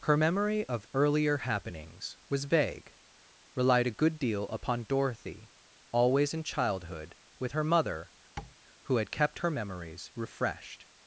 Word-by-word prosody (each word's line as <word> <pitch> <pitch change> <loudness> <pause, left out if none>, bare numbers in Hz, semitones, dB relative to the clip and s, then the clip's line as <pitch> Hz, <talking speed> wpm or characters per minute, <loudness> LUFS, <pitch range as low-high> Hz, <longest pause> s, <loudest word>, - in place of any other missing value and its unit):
Her 150 -1 +6
memory 205 +7 +2
of 115 -4 -4
earlier 145 +1 +4
happenings 85 - -5
was 140 0 -1
vague. 150 0 +1 0.6
relied 125 -1 +5
a 120 +3 -3
good 160 0 +4
deal 110 -8 -1
upon 120 +2 -3
Dorothy, 135 -2 -2 0.4
always 130 +5 +4
in 160 - -3
childhood 90 - -3 0.2
with 125 -1 -4
her 155 +1 0
mother, 155 - +1 0.7
who 130 - +1
had 110 - -1
kept 150 -1 +1
her 175 - 0
memories 90 - -7
refreshed. 115 -1 -5
130 Hz, 135 wpm, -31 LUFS, 110-150 Hz, 0.7 s, Her